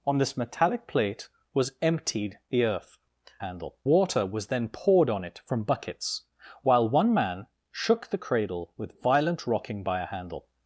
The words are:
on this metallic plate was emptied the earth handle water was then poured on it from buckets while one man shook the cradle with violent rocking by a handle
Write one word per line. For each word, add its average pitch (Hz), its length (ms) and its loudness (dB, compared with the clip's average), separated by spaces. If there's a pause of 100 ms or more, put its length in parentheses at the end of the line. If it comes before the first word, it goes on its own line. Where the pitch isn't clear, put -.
on 139 140 0
this 135 180 0
metallic 165 540 0
plate 104 400 -2 (260)
was 127 280 2
emptied 156 680 -2
the 120 160 2
earth 104 340 -4 (380)
handle 90 480 -10
water 151 400 4
was 101 220 -4
then 120 200 -2
poured 175 440 4
on 98 120 -2
it - 220 -12
from 117 180 -2
buckets - 600 -6 (400)
while 120 260 4
one 185 240 2
man 104 320 -2 (260)
shook - 360 -2
the 196 120 -4
cradle 92 600 -2
with - 240 -10
violent 151 440 0
rocking 107 360 -2
by 92 180 -2
a 85 60 -6
handle 90 420 -10 (160)